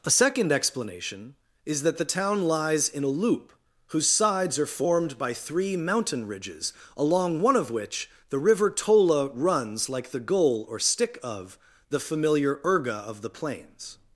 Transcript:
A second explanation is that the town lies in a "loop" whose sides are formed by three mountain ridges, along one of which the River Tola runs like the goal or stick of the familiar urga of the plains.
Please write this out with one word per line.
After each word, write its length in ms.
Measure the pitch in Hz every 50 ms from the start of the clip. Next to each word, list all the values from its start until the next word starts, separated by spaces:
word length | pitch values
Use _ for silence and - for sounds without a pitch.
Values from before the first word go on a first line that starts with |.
| -
A 60 | 160
second 420 | - - 247 277 269 262 208 160
explanation 840 | 143 131 - - - 131 117 104 90 87 - - - 98 104 127 143 _ _ _ _ _ _
is 200 | - 151 143 143
that 140 | 165 160
the 80 | 160 165
town 400 | 143 - 180 196 202 208 202 180
lies 440 | 160 160 156 156 156 156 151 143 -
in 140 | - 143 139
a 40 |
"loop" 460 | 135 139 160 208 240 156 - - - _ _ _ _ _ _ _
whose 220 | _ - 156 156 -
sides 480 | - - 214 214 196 185 185 175 127
are 80 | 143 147
formed 500 | - - - 175 175 170 170 170 156 131 117
by 120 | 135 123
three 460 | 120 - - - 147 175 190 196 190
mountain 480 | 175 160 175 202 233 220 - 151 123 110
ridges, 480 | 101 104 98 95 98 82 76 - - - - - - -
along 440 | - 143 151 175 185 180 175 165 151
one 140 | 190 247 277
of 140 | 233 156 117
which 400 | 117 110 104 - - - - - - _ _ _
the 80 | 139 139
River 320 | 147 208 220 185 208 196
Tola 560 | 202 - - 208 214 214 190 170 156 143 139
runs 640 | 135 123 120 147 185 180 143 120 107 107 110 - -
like 200 | 131 127 123 -
the 100 | - 131
goal 460 | 117 - 190 196 170 139 120 107 110
or 120 | - 117 104
stick 400 | - - - - 240 226 240 -
of 380 | - 123 107 98 90 95 - _ _ _ _ _ _ _
the 80 | 143 143
familiar 600 | - - 160 156 151 156 151 147 143 139 143 143 -
urga 320 | 175 190 175 131 123 107
of 260 | 104 104 110 110 104
the 80 | 101 113
plains. 720 | - - 160 151 117 82 - - _ _ - - - _ _ _ _